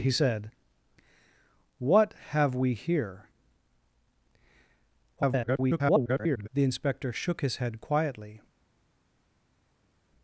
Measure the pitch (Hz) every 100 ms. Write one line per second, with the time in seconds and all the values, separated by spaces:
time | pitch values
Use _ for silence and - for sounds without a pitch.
0 | 123 127 139 110 107 _ _ _ _ _
1 | _ _ _ _ _ _ _ _ 127 196
2 | 214 - - 151 143 127 131 113 - 170
3 | 104 98 - _ _ _ _ _ _ _
4 | _ _ _ _ _ _ _ _ _ _
5 | _ _ 139 127 117 127 131 160 143 170
6 | 120 135 170 120 104 139 135 - 143 131
7 | 127 - - 170 135 - 123 113 - 147
8 | 160 117 104 107 _ _ _ _ _ _
9 | _ _ _ _ _ _ _ _ _ _
10 | _ _